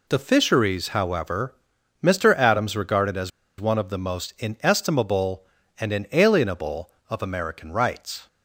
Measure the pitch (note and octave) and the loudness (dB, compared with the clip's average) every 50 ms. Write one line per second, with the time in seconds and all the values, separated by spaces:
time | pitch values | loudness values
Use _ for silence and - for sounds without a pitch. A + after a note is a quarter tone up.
0 | _ _ D3 C3 - - B3+ C#4+ C4+ - - C#3 A2 G2 F#2 F2+ - - - A2 | _ _ -2 -2 2 2 2 2 4 4 4 4 4 2 0 -4 -6 -4 -2 -2
1 | F#2+ F2 F2+ E2+ D#2+ - F2 G2 B2 C3 _ _ _ _ _ _ _ _ _ _ | -2 0 -2 -4 -4 -4 -4 -4 -4 -6 _ _ _ _ _ _ _ _ _ _
2 | - E3+ F#3+ F#3 - A3 F#3+ C#3 C3 A2+ G#2+ G#2 G#2+ G#2 - G#2+ G2 - A2 G2 | 0 0 2 4 4 4 4 6 4 4 4 4 0 -2 -4 -4 -2 0 2 2
3 | G2+ G2+ F#2 F#2+ F#2 F#2 _ _ _ _ _ - G2+ A2 A2 A2 G2+ F#2+ G2 F#2 | 2 0 -2 -4 -6 -8 _ _ _ _ _ -4 -2 -2 0 0 -2 -4 -6 -6
4 | F#2 F#2 F2+ F2+ - - - - B2 A2 G#2+ _ - E3 G3+ - - - D#3+ C3+ | -4 -4 -6 -6 -8 -12 -10 -8 -8 -8 -8 _ 0 0 0 0 0 0 0 0
5 | A2 G2 G#2 F#2+ F#2+ F#2+ F#2+ - _ _ _ _ _ _ _ - A2+ G#2 G#2 G2+ | 0 0 0 0 0 -2 -4 -8 _ _ _ _ _ _ _ -8 -4 -4 -4 -4
6 | G2+ - - D#3 G3 A3 G#3+ F3 B2 G2 F2+ - D#2 D2+ D2 D#2 F2 _ _ _ | -4 0 2 4 4 6 4 2 2 0 -2 -6 -6 -6 -6 -8 -10 _ _ _
7 | _ _ A2 - G#2+ F#2+ F#2+ F2+ E2+ D#2+ D#2+ - - D#2 D#2+ G#2+ B2 A2 - - | _ _ -6 -6 -4 -6 -4 -6 -6 -6 -8 -12 -14 -6 -2 0 0 0 -2 -6
8 | _ - - - - _ _ _ | _ -14 -14 -14 -16 _ _ _